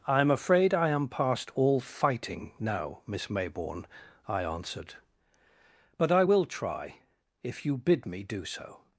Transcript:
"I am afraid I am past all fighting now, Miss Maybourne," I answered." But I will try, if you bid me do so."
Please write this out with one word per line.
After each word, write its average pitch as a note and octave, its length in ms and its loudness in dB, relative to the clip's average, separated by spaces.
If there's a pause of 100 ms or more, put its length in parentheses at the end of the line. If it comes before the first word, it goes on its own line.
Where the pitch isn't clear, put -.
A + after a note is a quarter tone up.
"I C3+ 140 4
am C#3+ 100 6
afraid F#3 420 4
I E3 160 2
am D3 180 0
past C3 480 -2
all C3+ 240 4
fighting A#2 800 -4
now, F2+ 460 -4
Miss G2+ 240 -6
Maybourne," F2 560 -4 (420)
I G2 160 -2
answered." E2+ 520 -6 (1040)
But E3 140 2
I F#3 120 6
will F#3 240 4
try, D#2+ 560 -8 (420)
if - 220 -8
you C#3+ 120 0
bid C#3 300 2
me F#2+ 180 -8
do G2 220 -8
so." - 400 -14 (140)